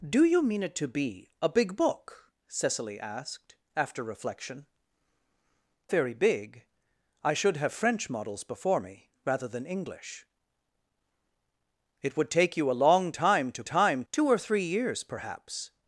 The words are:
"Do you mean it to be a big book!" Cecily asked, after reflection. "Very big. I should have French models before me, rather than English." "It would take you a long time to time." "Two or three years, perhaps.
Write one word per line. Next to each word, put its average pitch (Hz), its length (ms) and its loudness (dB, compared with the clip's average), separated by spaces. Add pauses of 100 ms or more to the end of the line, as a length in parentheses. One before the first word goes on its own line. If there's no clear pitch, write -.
"Do 226 160 6
you 339 180 6
mean 214 220 2
it 175 120 -4
to 147 120 -2
be 120 420 -4 (140)
a 160 60 2
big 196 260 2
book!" - 560 -2 (160)
Cecily 110 520 -4
asked, 110 560 -12 (200)
after 139 280 -4
reflection. 117 640 -8 (1300)
"Very 131 240 0
big. 117 500 -2 (580)
I 151 120 0
should 185 220 0
have 143 160 -2
French 226 360 -2
models 107 340 -8
before 180 360 -2
me, 95 320 -12 (120)
rather 135 240 -2
than 120 200 -8
English." 170 580 -10 (1800)
"It 139 160 -4
would 151 140 0
take 175 260 4
you 143 140 2
a - 20 2
long 165 380 6
time 156 400 2
to 120 120 -12
time." 156 480 0
"Two 302 160 0
or 240 100 4
three 208 260 -2
years, 180 380 -4
perhaps. - 680 -12 (180)